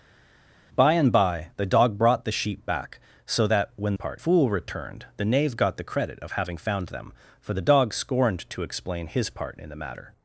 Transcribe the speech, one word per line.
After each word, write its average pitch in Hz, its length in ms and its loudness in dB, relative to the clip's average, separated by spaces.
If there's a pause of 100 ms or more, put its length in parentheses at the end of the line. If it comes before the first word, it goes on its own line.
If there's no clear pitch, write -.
(760)
By 139 180 6
and 156 180 4
by 90 460 2
the 101 80 0
dog 110 320 4
brought 117 260 4
the 113 80 -4
sheep - 340 -4
back; - 360 -6 (240)
so - 220 0
that, 101 280 0
when 101 220 -2
part 87 300 -6
Fool 165 320 2
returned, 76 560 -6 (140)
the 101 80 0
Knave 131 280 2
got 98 220 0
the 90 80 -8
credit 110 360 -4
of 82 120 -12
having 87 240 -4
found 98 320 -4
them; - 240 -12 (260)
for - 140 -8
the 92 80 -2
dog 131 320 4
scorned 120 560 -2
to - 140 -6
explain 85 440 -6
his 113 220 -2
part - 300 -10
in 82 100 -14
the 76 80 -12
matter. 69 480 -12